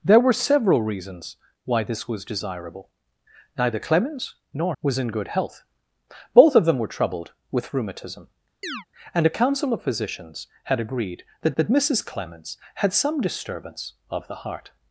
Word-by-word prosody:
There 215 +4 +9
were 250 +1 +5
several 250 - +4
reasons 95 -5 -7 0.3
why 115 -3 +1
this 115 0 -5
was 110 -5 -5
desirable. 95 -4 -7 0.7
Neither 125 -3 +1
Clemens 235 - 0 0.2
nor 170 +4 -2
was 140 -3 0
in 125 -3 -1
good 110 -2 -4
health. 190 - -4 0.7
Both 320 - +11
of - - +8
them 165 -6 +3
were 115 - -1
troubled 85 -3 -3 0.2
with - - -3
rheumatism, - - -6 0.8
and 170 -2 +2
a 160 - +4
council 275 +3 +1
of 230 - -1
physicians 100 - -5 0.2
had 130 -3 0
agreed 110 -6 -5 0.2
that 160 -4 +1
that 160 - +1
Missus 280 0 +4
Clemens 85 -1 -9 0.2
had 200 -1 +1
some 290 +6 +3
disturbance - - -5 0.2
of - - -6
the - - -11
heart. - - -9
130 Hz, 155 wpm, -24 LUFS, -, 0.8 s, Both